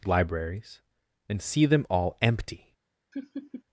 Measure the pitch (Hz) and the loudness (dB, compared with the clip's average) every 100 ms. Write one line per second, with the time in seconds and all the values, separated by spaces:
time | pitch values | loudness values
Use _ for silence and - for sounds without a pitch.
0 | 98 90 85 82 82 95 - - _ _ | 2 0 0 -2 -6 -10 -14 -20 _ _
1 | _ _ - 104 - 151 151 151 - 90 | _ _ -8 -8 -2 2 4 4 2 0
2 | 90 - 117 113 - - _ _ _ _ | 0 0 0 0 -6 -12 _ _ _ _
3 | _ 277 - 277 - 254 _ | _ -14 -12 -16 -16 -20 _